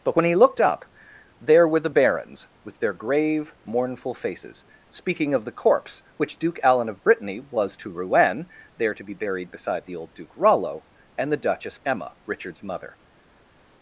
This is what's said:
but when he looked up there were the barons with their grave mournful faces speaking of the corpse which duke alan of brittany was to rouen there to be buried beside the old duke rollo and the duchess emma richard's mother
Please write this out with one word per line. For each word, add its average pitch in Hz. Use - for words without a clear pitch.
but 123
when 170
he 170
looked 240
up -
there 156
were 160
the 156
barons 92
with -
their 104
grave 151
mournful 123
faces 82
speaking 151
of 214
the -
corpse -
which -
duke 165
alan 127
of 104
brittany 101
was 117
to 104
rouen 104
there 110
to -
be 101
buried 92
beside 90
the 90
old 82
duke 80
rollo 110
and 139
the 151
duchess 101
emma 98
richard's 95
mother 92